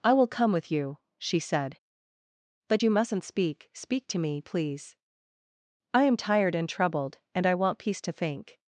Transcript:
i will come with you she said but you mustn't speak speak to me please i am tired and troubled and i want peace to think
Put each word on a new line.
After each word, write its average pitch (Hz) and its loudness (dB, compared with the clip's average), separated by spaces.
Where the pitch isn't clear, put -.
i 240 4
will 262 6
come 233 0
with 170 -2
you 143 -2
she - -2
said 143 -2
but 220 0
you 226 4
mustn't 214 0
speak - -4
speak - -6
to 180 -4
me 147 -2
please 147 -6
i 262 4
am 262 4
tired 202 2
and 165 -2
troubled 160 -2
and 180 0
i 180 4
want 185 0
peace - -4
to 165 -6
think - -8